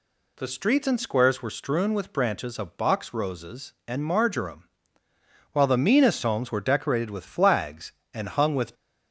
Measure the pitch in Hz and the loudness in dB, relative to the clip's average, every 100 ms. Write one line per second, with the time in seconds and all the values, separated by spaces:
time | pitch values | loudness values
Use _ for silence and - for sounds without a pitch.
0 | _ _ _ - 127 - 202 277 269 247 | _ _ _ -10 -10 -4 0 0 0 -2
1 | - 135 127 127 113 - - 151 208 214 | 0 4 4 2 -8 -8 -4 0 0 -2
2 | 190 - 120 101 127 117 92 - 113 196 | -4 -2 -2 -2 -8 -8 -10 -2 0 0
3 | - 117 98 87 82 123 - _ - 127 | -2 -4 -4 -6 -12 -14 -16 _ -8 -6
4 | 151 185 226 151 90 78 _ _ _ _ | -2 0 0 -2 -6 -10 _ _ _ _
5 | _ _ _ _ _ 147 135 127 156 277 | _ _ _ _ _ 0 2 4 4 6
6 | 262 - 117 107 123 107 113 143 - 120 | 4 2 -2 -2 -2 -2 0 0 0 -2
7 | 113 98 - - 196 127 76 78 - _ | -2 -6 -8 2 4 4 -2 -10 -18 _
8 | _ 113 101 - 151 139 120 _ _ _ | _ -8 -4 0 0 0 -4 _ _ _
9 | _ | _